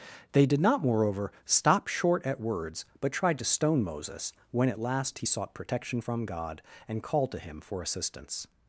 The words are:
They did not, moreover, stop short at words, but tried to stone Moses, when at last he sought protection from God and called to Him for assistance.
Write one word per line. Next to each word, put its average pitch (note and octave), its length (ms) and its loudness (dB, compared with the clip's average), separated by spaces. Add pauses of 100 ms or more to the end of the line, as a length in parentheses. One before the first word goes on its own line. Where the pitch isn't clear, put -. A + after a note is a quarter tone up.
(300)
They C#3 160 8
did C#3+ 120 2
not, G#3 240 4
moreover, G#2 480 2 (140)
stop - 420 4
short - 380 0
at C3+ 160 -2
words, F2+ 440 -4 (160)
but C#3 100 0
tried E3 260 0
to A#2+ 80 -8
stone D3+ 380 4
Moses, D2+ 500 -6 (160)
when B2 180 2
at A2 140 0
last C3 380 -2
he - 80 -6
sought G2+ 300 -4
protection - 480 -4
from A#2 260 -4
God E2 360 -6 (260)
and A2 160 -4
called - 280 0
to F2+ 80 -6
Him D#2 220 -12
for F#2+ 200 -8
assistance. - 640 -8 (220)